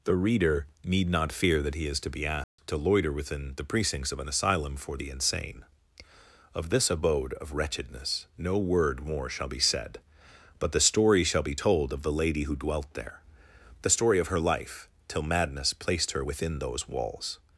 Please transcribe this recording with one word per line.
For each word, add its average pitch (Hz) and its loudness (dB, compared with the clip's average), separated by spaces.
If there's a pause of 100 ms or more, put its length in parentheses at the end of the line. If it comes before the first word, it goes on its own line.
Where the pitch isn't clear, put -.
The 98 4
reader 90 4 (180)
need 90 2
not 80 2
fear 82 2
that 71 -2
he 78 -2
is 71 -2
to - -6
be 71 -6
asked 76 -6
to 78 -2
loiter 82 4
within 71 -6
the - -8
precincts 78 -2
of 69 -6
an 69 -8
asylum 73 0
for 69 -8
the 67 -8
insane. 67 -4 (920)
Of 82 -4
this 127 2
abode 78 2
of 73 -12
wretchedness - -4 (100)
no 90 -2
word 82 2
more 71 -4
shall 65 -6
be 67 -8
said; - -2 (640)
but 76 0
the 78 0
story 104 6
shall 80 2
be 73 -4
told 76 2
of 69 -8
the 73 0
lady 78 0
who 73 -2
dwelt 76 -4
there, - -12 (580)
the - 0
story 110 6
of 82 2
her 92 2
life - 0 (200)
till - -2
madness 76 0
placed - -2
her 71 -2
within 73 -2
those 62 -4
walls. - -6 (200)